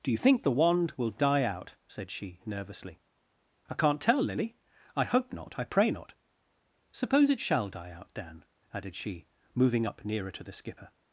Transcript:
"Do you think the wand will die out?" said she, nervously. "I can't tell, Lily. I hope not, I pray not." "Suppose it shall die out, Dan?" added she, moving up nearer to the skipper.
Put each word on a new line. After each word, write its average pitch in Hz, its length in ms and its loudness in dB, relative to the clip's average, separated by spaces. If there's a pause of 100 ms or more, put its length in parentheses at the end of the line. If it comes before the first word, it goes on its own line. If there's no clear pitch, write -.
"Do - 60 -2
you 113 80 2
think 254 240 4
the 143 100 2
wand 170 460 4
will 117 140 0
die 139 320 2
out?" 95 320 -4 (120)
said 95 220 -10
she, 92 360 -10
nervously. 98 540 -8 (680)
"I - 60 -6
can't 147 260 2
tell, 262 200 2
Lily. 117 360 -2 (380)
I 139 80 2
hope - 280 0
not, - 280 -10
I 123 40 -4
pray 208 280 2
not." - 220 -8 (800)
"Suppose 277 380 4
it 269 100 2
shall 113 300 0
die 87 220 -10
out, 85 220 -16
Dan?" 82 300 -10 (300)
added 95 220 -8
she, 90 320 -8 (260)
moving 120 320 4
up - 220 -4
nearer 104 260 -2
to - 140 -14
the 98 80 -12
skipper. - 380 -14 (220)